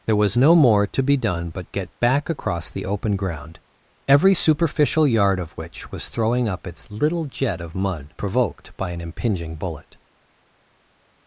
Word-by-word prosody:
There 110 - +3
was 105 +1 +3
no 140 +8 +6
more 110 -10 +5
to 135 - -1
be 140 +2 +3
done 90 -10 -2
but 90 +1 -9
get 95 -2 -6
back 130 +5 +2
across 85 - -3
the 95 - -6
open 100 +2 -1
ground, 85 -5 -6 0.5
every 145 +8 +6
superficial 160 -3 +3
yard 100 -7 +2
of 85 -2 -8
which 80 +1 -9
was - - -2
throwing 115 +1 0
up 95 -3 -5
its 90 -2 -8
little 155 +10 -1
jet 130 - -3
of 85 -1 -9
mud 90 -7 -4
provoked 105 +1 -2
by 95 -2 -4
an 85 -1 -6
impinging 85 -1 -4
bullet. 80 -2 -8
100 Hz, 170 wpm, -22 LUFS, 85-130 Hz, 0.5 s, no